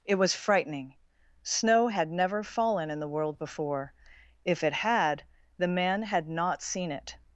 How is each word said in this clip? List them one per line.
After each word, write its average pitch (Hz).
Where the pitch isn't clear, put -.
It 202
was 185
frightening; 151
snow 233
had 180
never 185
fallen 208
in 151
the 151
world 151
before. 143
If 175
it 151
had, 180
the 180
Man 180
had 190
not 165
seen 180
it. -